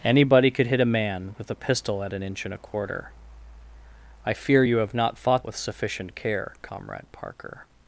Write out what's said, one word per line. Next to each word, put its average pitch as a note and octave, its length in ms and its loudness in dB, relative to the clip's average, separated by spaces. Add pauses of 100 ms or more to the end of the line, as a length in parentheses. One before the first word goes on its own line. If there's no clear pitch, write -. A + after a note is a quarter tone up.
Anybody C3 460 6
could B2+ 160 2
hit B2+ 160 2
a B2 40 6
man G#2 520 -2
with - 140 -12
a A2 40 -4
pistol G#2 480 -2
at G2 80 -8
an G2 120 -6
inch F#2+ 220 -8
and F#2+ 80 -8
a G2 40 -10
quarter. G2 540 -8 (1120)
I A2 80 0
fear C3+ 300 4
you A#2+ 160 2
have G#2+ 160 -2
not A#2 240 -2
thought B2+ 280 0
with A2+ 100 -12
sufficient - 600 -8
care, - 480 -6
Comrade - 500 -14
Parker. - 520 -16 (220)